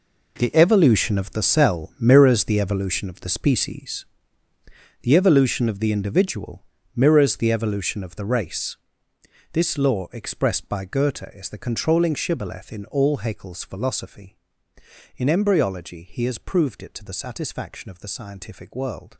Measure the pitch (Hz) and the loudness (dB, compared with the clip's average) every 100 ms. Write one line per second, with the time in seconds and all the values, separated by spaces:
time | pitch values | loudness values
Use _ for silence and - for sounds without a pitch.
0 | _ _ _ - 120 - 180 214 151 107 | _ _ _ -2 2 4 6 6 6 4
1 | - 98 92 - - 156 131 85 78 _ | 2 -2 -2 -4 0 2 2 2 -8 _
2 | 117 139 135 117 - 104 98 98 98 - | 8 8 8 4 2 0 0 -2 -2 -4
3 | 95 87 95 - 147 131 - - - - | -6 -8 -8 -2 0 0 -4 -8 -10 -14
4 | - _ _ _ _ _ - - _ _ | -14 _ _ _ _ _ -20 -20 _ _
5 | 113 151 185 139 131 - 117 101 110 104 | 2 4 6 6 4 0 -2 0 -2 -2
6 | 98 131 202 107 - - _ _ _ 117 | 0 0 -2 -4 -10 -14 _ _ _ 2
7 | 139 156 139 - 113 113 110 101 - 104 | 4 6 4 2 -2 0 -2 -2 -4 -6
8 | 92 - 101 120 85 - - - _ _ | -10 -10 -4 -4 -4 -10 -10 -12 _ _
9 | _ _ _ _ _ 127 120 - 139 104 | _ _ _ _ _ -4 -2 0 0 0
10 | 87 113 - - 131 - - 98 95 135 | -6 -12 -12 -2 -2 -2 -6 -6 -4 -2
11 | 143 - - 101 - 104 127 113 - 165 | -2 -2 -14 -14 -14 -8 -4 -2 2 2
12 | 170 151 - 151 98 85 - 107 101 143 | 2 -2 -4 -4 -6 -10 -12 -12 -6 0
13 | 139 143 107 - 92 87 - 95 127 - | 0 0 -4 -6 -12 -14 -12 -6 -4 -6
14 | - - 98 _ _ _ _ - - - | -12 -18 -20 _ _ _ _ -20 -20 -20
15 | - - 131 175 202 185 107 92 87 82 | -20 -4 0 2 2 2 0 -4 -12 -16
16 | 87 - 120 120 - 185 147 - 87 - | -12 -4 -4 -4 -2 0 0 -4 -16 -14
17 | 107 - 127 - 160 - 101 - 110 90 | -12 -10 -10 -8 -8 -8 -10 -12 -14 -14
18 | - - 104 98 - 95 - 123 135 85 | -14 -12 -12 -12 -14 -14 -12 -8 -6 -8
19 | - | -12